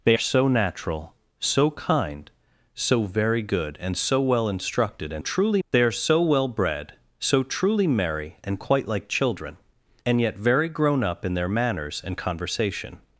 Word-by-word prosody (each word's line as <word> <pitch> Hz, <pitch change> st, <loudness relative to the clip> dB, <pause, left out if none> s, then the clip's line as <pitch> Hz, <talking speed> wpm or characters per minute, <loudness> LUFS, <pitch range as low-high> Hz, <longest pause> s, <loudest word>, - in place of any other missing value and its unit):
They 115 Hz, 0 st, +6 dB
so 130 Hz, +2 st, +3 dB
natural, 90 Hz, -, -1 dB, 0.3 s
so 145 Hz, +2 st, +3 dB
kind, 105 Hz, -, -2 dB, 0.4 s
so 120 Hz, -4 st, +2 dB
very 110 Hz, +4 st, +1 dB
good 90 Hz, -9 st, -3 dB
and 90 Hz, 0 st, -4 dB
so 130 Hz, +8 st, +2 dB
well 125 Hz, -4 st, +2 dB
instructed 90 Hz, -5 st, -2 dB
and 75 Hz, -, -7 dB
truly; 195 Hz, -, +1 dB
they 125 Hz, -2 st, +5 dB
are 120 Hz, -, +4 dB
so 160 Hz, +8 st, +3 dB
well 140 Hz, -5 st, +3 dB
bred, 120 Hz, -, -3 dB, 0.3 s
so 135 Hz, -2 st, +3 dB
truly 195 Hz, -, +1 dB
merry 85 Hz, -, -1 dB
and 100 Hz, -1 st, -4 dB
quite 135 Hz, +3 st, +1 dB
like 105 Hz, -5 st, -3 dB
children -, -, -2 dB, 0.5 s
and 120 Hz, 0 st, +3 dB
yet 115 Hz, -3 st, 0 dB
very 125 Hz, +9 st, +3 dB
grown 150 Hz, -4 st, +1 dB
up 85 Hz, -3 st, -3 dB
in 90 Hz, -1 st, -2 dB
their 90 Hz, 0 st, -1 dB
manners 105 Hz, -9 st, -2 dB
and 90 Hz, -2 st, -6 dB
conversation. 90 Hz, +4 st, -3 dB
115 Hz, 165 wpm, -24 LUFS, 90-135 Hz, 0.5 s, They